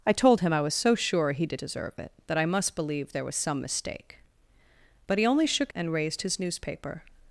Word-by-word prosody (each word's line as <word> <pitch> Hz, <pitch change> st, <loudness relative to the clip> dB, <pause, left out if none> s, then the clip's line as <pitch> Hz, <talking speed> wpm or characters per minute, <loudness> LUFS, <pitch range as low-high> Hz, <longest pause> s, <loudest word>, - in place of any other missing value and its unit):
I 210 Hz, -, +5 dB
told 245 Hz, -3 st, +6 dB
him 175 Hz, -2 st, +2 dB
I 155 Hz, -1 st, +2 dB
was 150 Hz, +1 st, -1 dB
so 235 Hz, +9 st, +4 dB
sure 170 Hz, -9 st, +1 dB
he 150 Hz, +4 st, -2 dB
did 140 Hz, -4 st, -7 dB
deserve -, -, -8 dB
it, -, -, -11 dB, 0.2 s
that 160 Hz, -, -2 dB
I 160 Hz, -, +3 dB
must 190 Hz, +3 st, 0 dB
believe 150 Hz, -4 st, -4 dB
there 135 Hz, -, -5 dB
was -, -, -7 dB
some 145 Hz, -4 st, -1 dB
mistake. -, -, -6 dB, 0.9 s
But 195 Hz, +1 st, 0 dB
he 220 Hz, -, +4 dB
only 290 Hz, +6 st, +4 dB
shook 290 Hz, -2 st, +1 dB
and 170 Hz, -1 st, -4 dB
raised 155 Hz, -1 st, -2 dB
his 190 Hz, -1 st, -1 dB
newspaper. 175 Hz, -2 st, -7 dB
170 Hz, 220 wpm, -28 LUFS, 150-210 Hz, 0.9 s, told